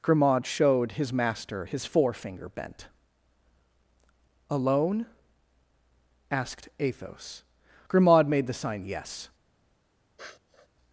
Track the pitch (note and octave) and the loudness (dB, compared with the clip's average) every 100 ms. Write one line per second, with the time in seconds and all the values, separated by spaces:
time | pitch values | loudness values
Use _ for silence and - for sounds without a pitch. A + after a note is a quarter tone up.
0 | - D#3 C#3+ B2+ - - D3 C3 A#2+ - | 4 4 4 2 -2 2 4 4 0 -4
1 | C3 B2 A#2 A2 - G2+ F2 C#3 - E3+ | -4 0 -2 -4 -8 -8 -6 -8 0 2
2 | C3 A2+ G#2 F#2+ E2+ - - - - _ | 2 -2 -12 -12 -12 -12 -14 -16 -20 _
3 | _ _ _ _ _ _ _ _ _ _ | _ _ _ _ _ _ _ _ _ _
4 | _ _ _ _ _ C#3+ C3 C#3 E3 G#3+ | _ _ _ _ _ -2 2 2 0 -2
5 | A#3 _ _ _ _ _ _ _ _ _ | -6 _ _ _ _ _ _ _ _ _
6 | _ _ _ C#3 B2 - - - C#3 A#2 | _ _ _ -6 -6 -12 -20 -6 -6 -4
7 | F#2 - - - _ _ _ _ _ F#3 | -16 -16 -18 -20 _ _ _ _ _ 4
8 | F3+ E3 D3 C#3+ B2 - B2 G#2 F#2+ E2+ | 8 6 6 0 0 -6 -6 -8 -8 -8
9 | - - - _ _ _ _ _ _ _ | -10 -16 -16 _ _ _ _ _ _ _
10 | _ _ - - _ _ _ _ _ | _ _ -20 -20 _ _ _ _ _